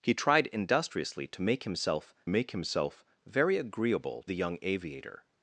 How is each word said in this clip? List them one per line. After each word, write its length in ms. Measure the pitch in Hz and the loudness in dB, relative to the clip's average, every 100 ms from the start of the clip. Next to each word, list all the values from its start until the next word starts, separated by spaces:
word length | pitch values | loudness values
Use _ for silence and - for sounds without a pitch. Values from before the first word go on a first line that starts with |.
He 120 | - | 2
tried 320 | 120 143 151 135 | 2 4 4 4
industriously 800 | 110 95 135 - 90 69 - 69 | -2 2 2 2 -4 -4 -6 -10
to 160 | - | -2
make 200 | 92 131 | 0 0
himself 520 | 113 87 - 78 - _ - | -2 -2 0 0 -2 _ 0
make 220 | 101 123 | 0 0
himself 540 | 95 78 87 73 - _ _ - | -6 -2 0 -2 -4 _ _ -4
very 300 | 120 165 190 | 0 2 2
agreeable 680 | 123 104 117 92 65 60 | -2 -2 0 2 -2 -8
the 100 | - | -6
young 240 | 90 87 87 | -2 -2 -2
aviator. 640 | 92 95 85 67 - - _ _ | -2 -2 -4 -10 -14 -18 _ _